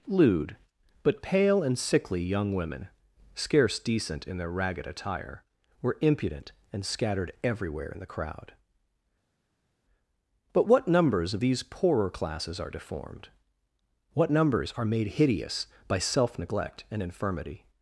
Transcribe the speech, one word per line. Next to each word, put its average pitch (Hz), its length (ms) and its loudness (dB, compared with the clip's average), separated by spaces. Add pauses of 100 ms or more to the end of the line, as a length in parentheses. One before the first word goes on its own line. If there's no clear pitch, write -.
Lewd, 113 500 4 (460)
but - 180 2
pale 196 400 4
and 127 160 0
sickly - 440 0
young 98 320 0
women, 82 360 -4 (460)
scarce - 440 2
decent 104 480 -2
in 92 100 -6
their 85 140 -6
ragged 92 360 -4
attire, - 560 -8 (380)
were - 200 -2
impudent 104 500 0 (220)
and 98 120 -6
scattered 98 480 -2 (100)
everywhere 87 460 -4
in - 100 -10
the 92 60 -10
crowd. - 480 -8 (2000)
But - 140 4
what 247 220 4
numbers 110 460 4
of 98 60 -4
these 127 220 0
poorer 117 480 0
classes 85 500 -6
are - 100 -8
deformed - 600 -12 (840)
what 156 200 2
numbers 147 480 2
are 117 80 -2
made 107 300 0
hideous 135 520 0 (220)
by 95 100 0
self - 400 0
neglect - 500 -6
and 107 140 -4
infirmity! 87 640 -6 (140)